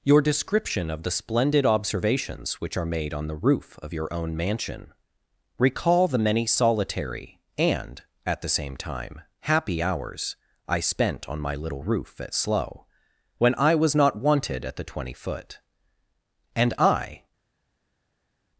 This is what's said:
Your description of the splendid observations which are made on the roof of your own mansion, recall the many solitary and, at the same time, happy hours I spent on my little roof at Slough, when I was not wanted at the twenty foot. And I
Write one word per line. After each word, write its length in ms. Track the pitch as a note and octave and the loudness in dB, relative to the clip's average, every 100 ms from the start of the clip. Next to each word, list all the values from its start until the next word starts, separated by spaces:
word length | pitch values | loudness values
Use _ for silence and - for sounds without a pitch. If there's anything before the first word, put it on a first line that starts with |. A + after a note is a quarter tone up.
Your 180 | C3+ D3 | 8 6
description 680 | D3 D3 - G#3+ - - D#2+ | 6 -2 0 -2 0 -2 -2
of 140 | D#2+ | -2
the 80 | F#2+ | -2
splendid 520 | - - A2+ C#3 C#3+ | -4 0 2 4 4
observations 920 | C3 G#2+ G2+ G2 G#2 C3 - - A#1+ | 4 2 0 0 2 0 -2 -8 -8
which 200 | - E2+ | -6 -4
are 120 | F#2+ E2+ | -2 -2
made 260 | E2 D2+ | -2 -2
on 140 | D2+ D2+ | -4 -4
the 80 | |
roof 420 | D#2 A2 A#2 - - | 0 2 2 -2 -14
of 100 | D2 | -8
your 200 | D#2+ D#2 | -4 -4
own 200 | E2+ E2 | -2 -2
mansion, 600 | D#2+ F2+ G#2+ - A1+ G1+ _ _ _ _ _ _ - | -2 -2 -2 -4 -8 -12 _ _ _ _ _ _ 2
recall 500 | C3 - E3+ F3 F3+ | 2 4 2 4 4
the 100 | B2+ | 2
many 280 | G#2+ A2 A2+ | 2 2 0
solitary 960 | - A#2 A2 G2 - C2+ A1+ G1+ _ _ - | 2 4 4 0 -2 -4 -8 -12 _ _ -2
and, 420 | E3+ E2 G#1+ B1+ _ _ - | 0 0 -4 -14 _ _ -4
at 140 | E2 | -4
the 80 | D#2 | -2
same 300 | - C#2+ C2+ | -4 -4 -8
time, 420 | - C2 A1 - - _ | -8 -8 -8 -12 -20 _
happy 420 | - D#3 - E2 | -2 0 0 -2
hours 560 | F2 E2 A#1 G1+ - - _ _ - | 0 -2 -6 -8 -10 -10 _ _ -4
I 140 | F2 | -2
spent 480 | - - A2+ C#2+ - | -2 0 -2 -2 -6
on 140 | D2+ | -4
my 120 | C#2+ | -4
little 300 | C#2+ D#2 C#2 | -4 -4 -4
roof 380 | D2+ G#2+ - - | -2 -2 -2 -12
at 120 | - | -8
Slough, 540 | - - G#2 - - _ _ _ _ _ _ | -4 -2 -2 -2 -10 _ _ _ _ _ _
when 160 | A#2+ - | 2 4
I 180 | D3 | 2
was 200 | E3 D#3 | 4 4
not 240 | D3 C#3 G#2 | 4 4 2
wanted 480 | C#3 D3 - - - | 2 2 0 -6 -6
at 100 | - | -8
the 80 | |
twenty 300 | - - B1+ | -8 -8 -8
foot. 460 | B1+ - D#2 - - _ _ _ _ _ _ _ _ _ | -8 -6 -6 -8 -20 _ _ _ _ _ _ _ _ _
And 200 | - A#2+ - | 0 0 4
I 500 | F3 A2 - - _ _ _ _ _ _ _ _ _ _ _ _ _ | 2 2 -4 -12 _ _ _ _ _ _ _ _ _ _ _ _ _